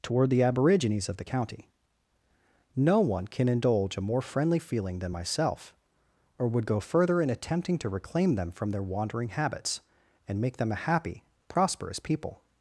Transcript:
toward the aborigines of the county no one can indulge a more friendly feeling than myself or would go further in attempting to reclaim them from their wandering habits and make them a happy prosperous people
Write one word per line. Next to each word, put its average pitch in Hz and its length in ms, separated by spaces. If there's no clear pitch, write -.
toward 127 280
the 127 140
aborigines 123 680
of 98 80
the - 80
county - 460
no 175 220
one 95 260
can 127 220
indulge 117 480
a 95 40
more 113 200
friendly 160 380
feeling 95 420
than 90 100
myself 90 640
or 123 100
would 113 200
go 107 120
further 175 440
in 139 80
attempting 170 480
to 110 100
reclaim 156 460
them 90 160
from 104 180
their 101 140
wandering 107 460
habits - 520
and 101 120
make 127 180
them 113 140
a 104 40
happy 156 480
prosperous - 500
people - 440